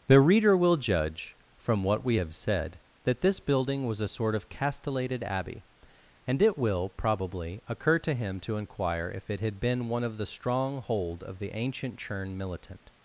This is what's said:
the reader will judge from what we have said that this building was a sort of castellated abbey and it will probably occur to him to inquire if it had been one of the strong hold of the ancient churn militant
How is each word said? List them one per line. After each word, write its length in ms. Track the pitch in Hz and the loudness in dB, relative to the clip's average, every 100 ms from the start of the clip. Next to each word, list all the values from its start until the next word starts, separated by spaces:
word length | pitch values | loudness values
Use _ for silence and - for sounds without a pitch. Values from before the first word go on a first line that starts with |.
| - | 10
the 120 | 135 | 8
reader 380 | 143 214 214 185 | 10 6 6 6
will 200 | 175 165 | 4 2
judge 600 | 113 87 78 80 - - _ _ | 2 2 2 -4 -14 -20 _ _
from 260 | - 107 | -2 0
what 200 | 92 107 | 2 0
we 120 | 127 | 2
have 200 | 113 82 | 0 0
said 440 | 78 - 95 80 - _ _ | -4 -2 -2 -2 -10 _ _
that 180 | - 123 | -4 2
this 180 | 185 190 | 0 0
building 460 | - 139 131 139 127 | 0 0 0 -2 -2
was 140 | 107 | -2
a 80 | 104 | -4
sort 280 | - 110 | -2 -2
of 160 | 107 - | -2 -6
castellated 760 | - 143 - - 135 127 123 | -4 -4 -4 -4 -4 -2 -4
abbey 400 | 104 95 90 - - _ - _ _ _ - | -2 -4 -4 -12 -16 _ -20 _ _ _ -4
and 140 | 135 | 2
it 160 | 214 151 | 2 4
will 320 | 117 92 92 | 0 0 -2
probably 720 | - 113 104 95 92 85 98 - | -2 -2 0 -2 -4 -6 -8 -8
occur 300 | 117 - 165 | -2 2 2
to 140 | 165 | 0
him 260 | 123 104 95 | -2 -2 -4
to 160 | - 107 | -4 -4
inquire 560 | 104 - 90 85 87 | -6 -4 -2 -2 -4
if 160 | 98 - | -8 -6
it 100 | 101 | -4
had 200 | 110 101 | -4 -2
been 280 | 123 123 117 | -2 -2 -2
one 160 | 120 | -2
of 140 | 120 110 | -2 -4
the 80 | 101 | -6
strong 560 | - 123 123 135 139 | -4 -2 -2 -2 -4
hold 400 | 117 110 87 85 | -2 -2 -2 -6
of 160 | - 95 | -10 -8
the 140 | 101 | -8
ancient 440 | 110 127 - 131 101 | -4 -4 -4 -8 -8
churn 380 | - 101 95 95 | -8 -6 -6 -6
militant 540 | 95 87 - 95 - _ | -6 -6 -10 -18 -20 _